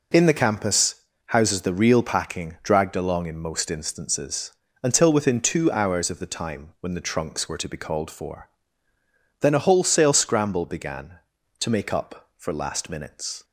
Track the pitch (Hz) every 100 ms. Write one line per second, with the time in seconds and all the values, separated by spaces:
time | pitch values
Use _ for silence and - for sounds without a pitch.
0 | _ 170 170 147 120 107 107 - - -
1 | _ _ - 117 107 98 95 90 117 123
2 | - 95 85 92 82 82 - 101 98 98
3 | 92 87 85 80 82 80 - 80 78 -
4 | - - 69 - - _ _ _ 127 -
5 | 165 147 143 120 - 170 165 107 101 87
6 | 87 87 90 - 82 71 76 _ 87 87
7 | - - 80 - - 78 76 - - 78
8 | 80 - 73 71 - _ _ _ _ _
9 | _ _ _ _ 147 147 - 185 175 -
10 | 147 139 - 113 104 90 85 85 76 67
11 | 71 90 _ _ _ _ - 110 - 85
12 | - - _ _ - 76 71 - - 80
13 | 71 _ - - _